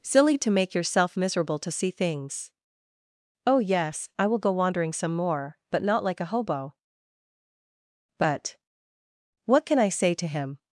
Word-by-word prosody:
Silly 285 +2 +5
to 255 - 0
make 190 -2 +2
yourself 180 +1 +1
miserable 175 -5 0
to 170 - -7
see 185 +3 -1
things. 155 -6 -4 0.9
Oh 260 +2 +6
yes, 185 - -1
I 195 - +3
will 235 +2 +1
go 200 -2 +1
wandering 185 -3 0
some 165 +1 -3
more, 155 -4 -3
but - - 0
not 210 +4 +1
like 185 -1 -3
a 175 - -3
hobo. 160 - -3 1.4
But - - -1 0.9
What 275 +6 +5
can 300 -3 +3
I 220 -4 +5
say 180 -1 +2
to 170 0 -4
him? 140 -3 -6
180 Hz, 155 wpm, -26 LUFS, 160-205 Hz, 1.4 s, Oh